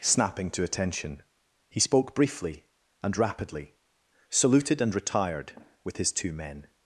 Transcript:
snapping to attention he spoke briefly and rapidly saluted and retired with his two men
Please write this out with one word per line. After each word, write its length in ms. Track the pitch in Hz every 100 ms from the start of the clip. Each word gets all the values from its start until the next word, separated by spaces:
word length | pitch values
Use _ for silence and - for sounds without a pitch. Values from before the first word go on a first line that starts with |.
snapping 460 | - - 101 - 92
to 140 | -
attention 580 | 87 - 92 - 78 71 _ _ _ _ _
he 100 | 107
spoke 360 | - 135 131
briefly 500 | - 143 - 85 73 _ _ _ _
and 120 | 101
rapidly 600 | 98 110 - 107 76 71 _ _ _ _ _ _
saluted 500 | - 135 139 143 147
and 140 | 117
retired 580 | 98 - 110 92 78 67 - - _
with 140 | 95 -
his 140 | 90
two 220 | - 90
men 380 | 78 76 71 71 _